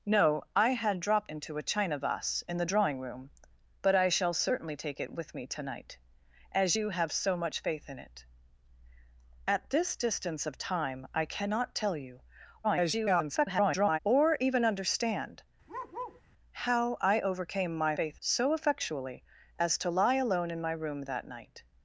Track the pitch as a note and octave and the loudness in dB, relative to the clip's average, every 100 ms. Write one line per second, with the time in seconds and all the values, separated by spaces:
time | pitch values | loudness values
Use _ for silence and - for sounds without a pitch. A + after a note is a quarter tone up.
0 | - G#3 D#3+ D3+ - G3 A#3 A#3+ G#3+ F#3+ | 2 4 4 2 -2 2 2 2 0 0
1 | F#3 G#3+ - D3+ - D3+ D3 G#3 F#3+ C#3+ | 2 0 0 -10 -6 -6 -2 -2 0 0
2 | B2+ G2+ - - - F3 F3 G3+ F3+ C3 | -2 -2 -4 -6 -4 -2 0 2 2 0
3 | B2+ B2+ C3+ - - - _ _ F#3+ F#3+ | -6 -8 -14 -20 -20 -20 _ _ 2 4
4 | F#3 - F3 - - B3 D#3+ D3 D3+ C#3 | 4 2 0 0 0 -2 -4 -6 -6 -6
5 | C#3 E3+ D#3 C#3+ B2+ - C#3 A#2+ - - | -6 -6 -8 -8 -8 -8 -6 -8 -12 -20
6 | - - - - - F#3+ F#3+ A3 G#3+ F3+ | -20 -20 -20 -20 -4 0 2 2 0 0
7 | E3 - G3 F3+ E3+ - F3+ D#3 - C3 | -2 0 0 0 -2 -2 -4 -4 -8 -12
8 | - - - - - - - - - - | -12 -18 -20 -20 -20 -20 -20 -20 -20 -20
9 | - - - - - G3+ - D4 F4+ - | -20 -20 -20 -8 -2 -2 2 0 0 -2
10 | A#3 - F3+ D#3 D3+ - - F3+ C#3+ C3 | -2 -2 -4 -4 -6 -6 -4 0 0 -4
11 | C3 D#3+ D#3+ - G3+ G#3+ B3 - G#3 D#3+ | -4 -2 -2 -2 -2 0 -2 -2 -2 -2
12 | B2+ B2 - - - - A3 E3 F3 A3+ | -6 -16 -20 -20 -20 -2 0 2 2 2
13 | G#3+ F3+ D3+ - D4 F#3+ G3+ D3 G3+ D#3+ | 4 2 2 0 0 4 2 4 2 2
14 | G#3 C4 D#4 D#4+ C4 B3 A#3 G3 F#3 - | 4 4 4 4 2 2 2 0 -2 -2
15 | A#3 F3+ B2+ - - _ - A4+ A#4+ G#4+ | 0 -2 -4 -12 -20 _ -12 -10 -8 -8
16 | B4+ - - - - - A#3+ A#3+ A#3+ A#3+ | -10 -12 -20 -20 -20 -6 0 0 0 0
17 | F#3 G#3+ G3 F3+ F3 G3 F3+ E3 D#3 D3 | 2 2 2 -2 -4 -2 -2 0 0 2
18 | D#3+ - - - C4 D#4 D4 C#4+ - D3 | -2 -4 -4 0 2 2 0 0 -4 -4
19 | C3 C3 - - - - E3+ - F#3 F3 | -6 -10 -18 -20 -20 -2 0 0 0 4
20 | G#3+ C4+ B3+ F3+ F3 E3 E3 D#3+ D#3 C#3+ | 4 4 2 2 0 -2 -4 -2 -4 -4
21 | C#3 B2 - A#2+ G#2+ - - _ | -4 -6 -6 -14 -14 -20 -20 _